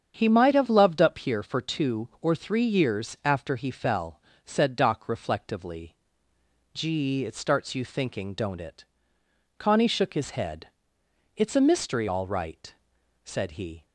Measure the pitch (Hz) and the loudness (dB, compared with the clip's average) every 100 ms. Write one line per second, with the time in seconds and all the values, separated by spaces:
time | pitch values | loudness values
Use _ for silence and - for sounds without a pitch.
0 | _ - 226 226 262 277 254 214 196 156 | _ -2 4 6 6 4 4 6 6 6
1 | 160 - 143 107 - 131 - - 143 110 | 2 2 -4 -4 -2 -6 -4 -2 -2 -2
2 | 117 _ 165 165 - 220 240 196 139 104 | -6 _ -2 -2 -2 -2 2 2 2 0
3 | 113 - 147 139 - 131 135 - 135 101 | -6 -4 0 0 -2 -4 -6 -4 -2 -2
4 | 82 - _ _ - - 143 123 127 110 | -4 -14 _ _ -8 0 0 2 2 2
5 | - 113 - 107 - 101 87 82 82 _ | -6 -6 -2 -4 -4 -10 -8 -12 -14 _
6 | _ _ _ _ _ _ _ - 160 160 | _ _ _ _ _ _ _ -8 -4 -2
7 | 135 135 110 - - 139 - 135 120 - | -2 -2 -4 -6 -2 -2 -2 -8 -6 -4
8 | 131 - 98 95 104 90 80 - - _ | -6 -6 -10 -4 -6 -6 -12 -16 -20 _
9 | _ _ _ _ _ _ 214 214 233 - | _ _ _ _ _ _ 2 2 2 0
10 | 190 160 135 - 87 80 - _ _ _ | -2 -2 -6 -6 -6 -8 -18 _ _ _
11 | _ _ _ - 214 277 277 349 - 123 | _ _ _ -4 0 2 4 2 -2 -4
12 | 104 92 95 95 82 - - _ _ _ | -2 -4 -2 -4 -6 -10 -20 _ _ _
13 | _ _ - - 98 78 87 80 _ | _ _ -10 -6 -6 -6 -10 -12 _